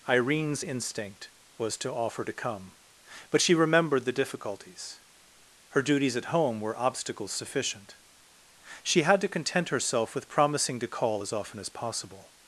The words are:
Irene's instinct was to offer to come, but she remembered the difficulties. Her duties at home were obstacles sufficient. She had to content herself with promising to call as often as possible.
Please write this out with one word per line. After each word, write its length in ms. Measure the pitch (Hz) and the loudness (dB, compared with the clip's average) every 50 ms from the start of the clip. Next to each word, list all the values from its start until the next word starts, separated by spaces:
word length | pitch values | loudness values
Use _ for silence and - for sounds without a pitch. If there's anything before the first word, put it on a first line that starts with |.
| - | 2
Irene's 560 | - 127 123 120 131 151 156 156 151 147 - | 4 4 4 4 4 0 0 0 -2 -2 -4
instinct 680 | - 185 131 123 113 - - - 107 98 101 - - - - - - - - | -4 -6 -6 -4 -6 -6 -6 -8 -8 -8 -12 -16 -18 -20 -20 -20 -20 -20 -6
was 200 | - 117 110 - | -4 -4 -4 -4
to 140 | - - 131 | -4 -6 -6
offer 320 | - 117 117 110 - - 110 | -2 -2 -2 -2 -2 -4 -6
to 80 | 104 | -6
come, 400 | - - - 127 110 98 95 92 - - - - - - - - - - - - | -6 -4 -6 -6 -6 -6 -12 -16 -20 -20 -20 -20 -20 -20 -20 -20 -20 -20 -6 2
but 120 | - 147 | 2 4
she 160 | - - 175 | 6 6 6
remembered 500 | 160 165 156 165 165 170 156 143 131 117 | 6 6 6 6 6 6 6 2 2 2
the 80 | 127 | 0
difficulties. 880 | 120 139 135 - - 117 - 113 98 - - 90 90 - - - - - - - - - - - - - - - - - - - | 0 0 -2 -2 -4 -8 -6 -8 -8 -8 -12 -20 -16 -14 -14 -14 -14 -16 -20 -20 -20 -20 -20 -20 -20 -20 -20 -20 -20 -20 -20 -2
Her 140 | - 143 | 0 0
duties 340 | 127 135 147 143 139 131 117 | 2 4 2 4 4 2 0
at 100 | 120 - | -2 -2
home 340 | - 160 170 160 127 113 107 | 0 0 2 2 2 0 -2
were 160 | 107 107 110 | -4 -6 -4
obstacles 540 | - 120 131 127 - - - 117 - 107 95 | 0 0 0 0 0 -8 -8 -8 -8 -8 -6
sufficient. 680 | - - 120 - - 139 123 - - 101 101 - - - - - - - - - - - - - - - - - - - | -6 -8 -8 -4 -4 -2 -2 -2 -6 -8 -14 -20 -20 -20 -20 -20 -20 -20 -20 -20 -20 -20 -20 -20 -20 -20 -20 -18 -18 -8
She 200 | - - - 180 | -4 2 2 4
had 180 | 147 170 202 196 | 6 6 4 4
to 80 | 202 190 | 4 -2
content 400 | - 175 143 - - 180 170 - | -4 -4 -4 0 0 0 0 2
herself 460 | 151 123 - - - 117 113 - - | 0 0 0 0 0 0 0 0 -4
with 140 | 135 - - | -8 -8 -2
promising 500 | - - 147 147 147 139 - - 131 117 | 2 4 4 4 4 0 -2 -2 -2 -4
to 60 | 120 | -6
call 360 | 113 - - 135 117 107 101 | -6 -2 0 0 0 0 -2
as 120 | 101 98 | -4 -4
often 280 | 117 104 95 - - 104 | -4 -6 -6 -6 -10 -10
as 80 | 90 - | -12 -10
possible. 600 | - - 120 117 110 - - 92 95 98 92 - - - - | -10 -8 -8 -6 -6 -6 -8 -10 -16 -20 -20 -20 -20 -20 -20